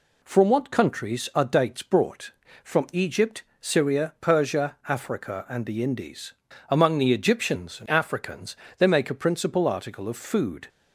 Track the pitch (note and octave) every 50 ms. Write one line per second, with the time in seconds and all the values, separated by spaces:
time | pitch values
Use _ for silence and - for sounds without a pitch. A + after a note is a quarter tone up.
0 | _ _ _ _ _ - - F#3+ G3 G3 B3 C#4+ C4+ - - - A3 C#3+ - -
1 | A#2+ G#2 A#2 B2 - - _ D3+ C#3 - - D3+ C3 A2+ - - - _ - E3+
2 | - C#2 - - - - _ _ _ _ - - _ - - E3+ C3+ - - F3
3 | F#3+ E3+ - - A3 A3 - - _ _ _ _ - - - E3+ D3 C#3+ C#3 C#3+
4 | D#3 D#3+ _ _ - E3+ E3 D#3 D3 B2+ - D3+ C#3+ C#3+ - _ _ - C#3+ B2
5 | - - A#2+ A2 - - G2+ F#2+ - - B2+ A#2+ A2+ A2 G#2+ A2 A#2+ C3+ C3 G#2+
6 | F2 C#2+ C#2+ - - - _ _ _ _ - - - - C#3 D3+ E3 D#3+ D#3+ D3
7 | C3 B2+ B2 G#2+ - G3 A#3+ A#3 - - D#3 F#2 F2+ E2 - - A2 - C#3+ D#3+
8 | D3+ - - B2+ - - D2+ C2+ - - - _ - - - _ F3+ F#3+ F3 D3
9 | B2+ - C#3+ - - E3+ E3+ - - E3 - F3+ F3 C3+ G2 F2+ - - - -
10 | G2 G#2+ A#2 - - - - G#3+ C#3 G2 D#2 - - - _ _ _ _